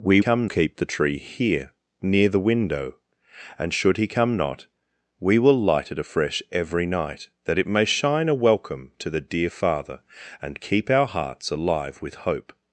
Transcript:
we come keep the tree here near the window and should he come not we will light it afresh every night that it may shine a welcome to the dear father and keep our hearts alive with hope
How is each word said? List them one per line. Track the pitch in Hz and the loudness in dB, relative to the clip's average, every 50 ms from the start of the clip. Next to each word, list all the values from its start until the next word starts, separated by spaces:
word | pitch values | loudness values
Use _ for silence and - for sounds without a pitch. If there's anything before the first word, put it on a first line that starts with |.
| 101 | 4
we | 95 98 | 6 4
come | 101 101 123 117 120 120 | 6 6 4 2 2 0
keep | 101 - 92 82 76 _ | 0 2 2 0 0 _
the | - 82 | -4 -6
tree | - - - 78 73 71 69 | -6 0 0 0 0 0 -4
here | - - - - 123 110 85 69 65 - _ _ _ _ _ _ | -10 -16 -6 -2 0 0 0 -2 -4 -10 _ _ _ _ _ _
near | - 95 98 98 101 101 | -2 0 2 4 4 4
the | 95 98 | 2 2
window | 92 110 117 120 110 82 73 69 69 65 - _ _ _ _ _ _ _ - - - - - - | 2 2 2 2 0 -2 -2 -4 -6 -8 -10 _ _ _ _ _ _ _ -20 -20 -20 -20 -8 -6
and | 82 85 - | -6 -4 -4
should | - - 95 90 98 | 2 2 2 2 2
he | 110 | -2
come | 98 - 120 117 120 120 | -2 0 0 0 0 0
not | 95 76 69 65 - - _ _ _ _ _ _ _ _ _ _ _ | 0 -2 -2 -4 -10 -16 _ _ _ _ _ _ _ _ _ _ _
we | 90 92 107 | 2 2 4
will | 117 120 139 139 127 | 6 6 6 4 6
light | 107 92 78 73 - - | 4 2 2 2 0 -4
it | - 78 | -8 -8
afresh | 73 - - 82 76 71 - - - _ | -8 -4 -2 -2 -2 0 -2 -8 -8 _
every | - 90 85 80 85 87 87 | -4 -4 -4 -2 -2 -2 -2
night | 87 90 90 78 73 73 - - _ _ _ _ | -2 -2 -4 -4 -6 -8 -14 -18 _ _ _ _
that | - 82 90 | -2 0 0
it | - | 0
may | 87 104 107 107 | 0 0 0 2
shine | - - - - 143 147 156 165 | 0 0 0 0 0 0 0 0
a | 160 | 0
welcome | 147 127 117 113 110 98 - - 73 65 65 65 _ | 0 4 4 4 4 4 0 -10 -12 -12 -12 -18 _
to | _ - 85 | _ -8 -4
the | 78 80 | -4 -4
dear | 69 _ - 85 85 85 | -4 _ 0 0 0 0
father | - - - 87 78 73 71 - 65 65 _ _ - - - - - - | -2 0 0 0 0 -2 -4 -10 -14 -16 _ _ -20 -20 -20 -20 -14 -12
and | 71 71 71 - | -12 -12 -12 -12
keep | - - 101 104 104 - | -4 0 0 0 2 2
our | 131 135 139 | 2 2 2
hearts | 117 95 90 73 67 64 _ - - | 0 -2 -4 -4 -6 -8 _ -8 -6
alive | 82 76 82 90 82 78 69 69 69 - | -6 -2 0 0 0 -2 -4 -8 -10 -10
with | - 71 - | -12 -12 -12
hope | - - 92 80 - _ - - _ _ _ | -6 -4 -4 -4 -4 _ -14 -20 _ _ _